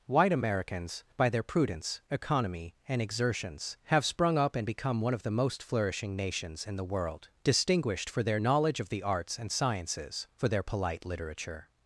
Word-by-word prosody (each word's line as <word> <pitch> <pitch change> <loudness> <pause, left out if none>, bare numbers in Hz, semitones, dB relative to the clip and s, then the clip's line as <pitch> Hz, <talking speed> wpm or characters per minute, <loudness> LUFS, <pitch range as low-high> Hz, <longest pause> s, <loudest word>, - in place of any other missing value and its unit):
White 165 +8 +6
Americans, 95 - -2
by 130 -2 +5
their 115 -1 0
prudence, 115 - 0
economy, 85 -1 -1
and 130 -3 0
exertions, 115 +1 -2
have 155 -2 +5
sprung 170 +6 +3
up 140 -1 +3
and 115 -4 -2
become 115 0 -1
one 125 +2 +2
of 110 - -5
the - - -2
most 125 +4 +1
flourishing 105 -3 -1
nations 90 -4 -4
in 100 -2 -6
the 95 - -4
world, 85 -5 -4 0.2
distinguished 180 -3 +4
for 120 - 0
their 105 -1 +2
knowledge 145 +7 +4
of - - -5
the 105 -5 -4
arts 100 +1 -1
and 110 -3 -7
sciences, 110 - -1
for - - +1
their - - +1
polite 90 -5 -3
literature. 85 -3 -7
110 Hz, 175 wpm, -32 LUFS, 95-130 Hz, 0.2 s, White